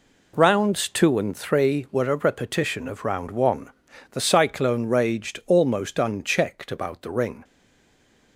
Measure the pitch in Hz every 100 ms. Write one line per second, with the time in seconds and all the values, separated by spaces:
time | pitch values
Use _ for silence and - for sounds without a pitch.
0 | _ _ _ - 165 202 208 190 - -
1 | 165 117 104 - - 147 139 143 131 131
2 | 131 143 156 - 120 - 151 - - 104
3 | 110 95 87 107 131 87 - _ _ -
4 | - 135 - 175 160 - 127 120 113 123
5 | 117 113 - - - 175 143 104 98 -
6 | 117 101 - - 123 - - - 90 82
7 | - 101 113 - - _ _ _ _ _
8 | _ _ _